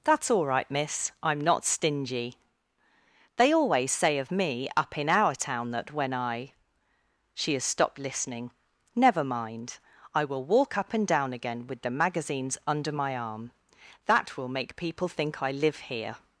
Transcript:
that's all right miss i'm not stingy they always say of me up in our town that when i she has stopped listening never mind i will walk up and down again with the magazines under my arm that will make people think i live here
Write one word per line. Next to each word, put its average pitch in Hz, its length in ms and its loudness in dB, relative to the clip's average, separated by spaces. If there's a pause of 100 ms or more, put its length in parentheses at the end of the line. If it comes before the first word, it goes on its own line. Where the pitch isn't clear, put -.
that's 302 280 4
all 180 160 4
right 131 240 2
miss 143 400 -2 (100)
i'm 151 180 0
not 156 240 2
stingy 127 760 -2 (1000)
they 277 160 6
always 165 380 4
say 151 260 2
of 135 140 -4
me 151 440 0
up - 220 0
in 147 120 0
our 180 260 4
town 120 360 -4
that 120 220 -4
when 143 180 -2
i 123 420 -4 (800)
she - 180 -2
has 131 100 -2
stopped - 360 0
listening 123 500 -8 (460)
never 233 280 4
mind 117 540 -6 (380)
i 151 100 2
will 135 180 -6
walk 226 320 2
up - 180 -2
and 220 140 0
down 139 260 2
again 120 340 -6
with 131 160 -10
the 123 80 -2
magazines 143 760 0
under 151 260 -2
my 139 240 -4
arm 117 360 -8 (560)
that - 300 2
will 127 120 -4
make 131 260 -4
people 175 320 -4
think 151 340 -4
i 135 100 0
live 143 400 0
here 110 260 -6 (220)